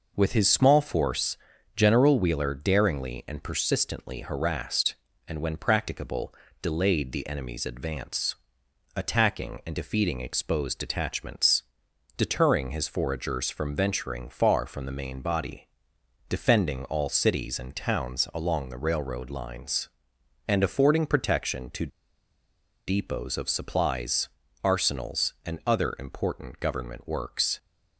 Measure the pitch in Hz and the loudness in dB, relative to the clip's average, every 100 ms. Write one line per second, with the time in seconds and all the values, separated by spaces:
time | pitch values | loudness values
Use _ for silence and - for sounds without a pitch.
0 | _ - 98 113 101 - 131 147 - 82 | _ 2 4 6 4 6 8 6 4 0
1 | 69 - - - _ _ _ - 107 117 | 0 0 -4 -8 _ _ _ 4 6 8
2 | 143 135 90 76 71 69 98 98 104 71 | 6 6 4 2 0 0 4 4 4 2
3 | 65 60 - 73 - 80 - 135 - - | -4 -8 -8 -8 -4 -4 0 0 -2 -6
4 | - 123 - 69 82 78 - - - - | -8 -10 -6 -2 0 -2 -4 -2 -2 -4
5 | _ _ - 78 80 80 - 110 - 76 | _ _ -8 -4 -2 -2 2 2 0 -8
6 | - 65 55 - - _ 87 80 98 82 | -4 -4 -4 -10 -20 _ -2 2 2 2
7 | 65 71 - 73 64 57 - 60 80 76 | 0 -6 -4 -6 -6 -6 -8 -6 -6 -6
8 | - - - - _ _ _ _ _ - | -6 -4 -4 -6 _ _ _ _ _ -6
9 | - 117 110 - 58 55 - 78 76 107 | -2 2 2 0 -8 -8 -6 -6 -2 0
10 | 95 64 64 - - 78 69 - 73 - | 0 0 -4 -4 0 0 0 -4 -4 -4
11 | 76 - - - - - _ _ _ _ | -2 -4 -8 0 2 2 _ _ _ _
12 | _ - 113 - 160 95 65 76 - - | _ -4 -2 4 4 4 0 -4 -4 -2
13 | 73 67 - 64 - - 76 73 98 98 | -2 -2 -4 -4 -4 -4 -2 0 0 0
14 | 67 60 62 - 113 76 60 71 65 67 | -6 -8 -8 2 4 4 0 -6 -6 -4
15 | 67 65 76 82 67 - _ _ _ _ | -6 -4 -2 -2 -4 -12 _ _ _ _
16 | _ _ _ 92 - 117 80 65 65 76 | _ _ _ 0 4 4 4 -2 -4 -2
17 | 71 - 113 80 57 - 64 - - 101 | 0 2 2 0 -6 -8 -8 -6 -2 -2
18 | 62 64 - 85 85 80 65 64 76 80 | -2 -4 -4 -2 0 -2 -4 -4 0 0
19 | 67 62 64 69 58 62 65 - - _ | -2 -6 -6 -6 -6 -10 -6 -6 -6 _
20 | _ _ _ _ - 101 95 - 139 160 | _ _ _ _ 0 2 2 4 4 4
21 | 156 - - 78 - 65 62 - 78 _ | 2 0 2 0 0 -8 -8 -6 -6 _
22 | _ _ _ _ _ _ _ _ - 98 | _ _ _ _ _ _ _ _ -2 -2
23 | - 62 64 - 65 - - 90 82 64 | -2 -6 -4 -4 -4 -4 -2 0 0 0
24 | 60 - - _ _ _ 98 92 - 67 | -2 -4 -4 _ _ _ 0 2 0 -2
25 | 55 - - _ - 82 - 110 78 - | -6 -4 -4 _ -6 -4 0 2 2 -2
26 | 67 - 95 - 65 - 78 67 60 58 | -10 -2 -4 -2 -10 -4 -4 -2 -6 -10
27 | - 76 57 - - - _ _ _ | -4 -4 -4 -2 -2 -2 _ _ _